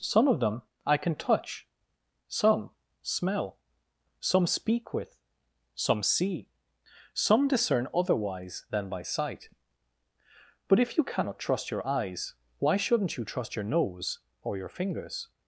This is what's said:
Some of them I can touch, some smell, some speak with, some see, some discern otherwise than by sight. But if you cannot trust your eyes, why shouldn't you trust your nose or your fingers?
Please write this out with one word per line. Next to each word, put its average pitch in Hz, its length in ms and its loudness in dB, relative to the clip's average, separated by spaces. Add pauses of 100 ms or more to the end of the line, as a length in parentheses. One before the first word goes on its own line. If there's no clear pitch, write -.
Some 254 240 4
of 185 120 4
them 117 240 0 (220)
I 147 120 4
can 165 160 0
touch, - 540 -2 (600)
some 139 440 2 (320)
smell, 175 540 -2 (640)
some 185 280 2
speak - 460 -2
with, 101 260 -6 (560)
some 107 260 2
see, 175 480 0 (640)
some 262 340 4
discern 135 460 2
otherwise 104 800 0
than 101 180 -2
by 92 140 -4
sight. 135 480 -6 (1200)
But 196 100 6
if - 180 0
you 294 60 2
cannot - 360 -4
trust - 300 -2
your 104 160 -4
eyes, 113 500 -4 (240)
why 156 180 2
shouldn't 208 400 0
you 117 80 -4
trust - 300 -6
your 104 100 -2
nose 104 540 -2 (220)
or 104 160 -4
your 95 120 -6
fingers? 123 600 -6 (180)